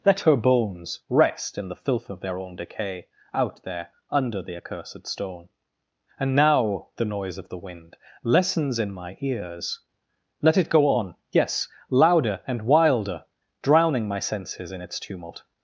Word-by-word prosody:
Let 195 0 +5
her 155 -5 +6
bones 110 -8 +1
rest - - +2
in 95 -2 -6
the 90 - -7
filth 125 -4 -2
of 95 -2 -9
their 95 -1 -4
own 95 -1 -9
decay, 90 +1 -6 0.3
out - - -1
there 85 -2 -7 0.2
under 125 -9 0
the 90 -1 -9
accursed 85 - -10
stone. 90 -3 -6 0.7
And 135 -1 0
now 135 -9 +4
the 115 - 0
noise 100 -3 -4
of 95 - -11
the 90 - -7
wind 85 -2 -13 0.3
lessens 145 -2 +2
in 100 -3 -1
my 90 -1 -10
ears. 100 -11 -4 0.6
Let 160 +1 +6
it 185 -4 +3
go 155 -2 +6
on, 110 - +1 0.2
yes, - - +2 0.2
louder 130 - +5
and 120 -4 -3
wilder, 130 -5 +3 0.4
drowning 145 -6 +4
my 100 -1 -3
senses 95 -3 -5
in 95 - -8
its 90 - -6
tumult. 85 -4 -11
105 Hz, 160 wpm, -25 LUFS, 90-135 Hz, 0.7 s, her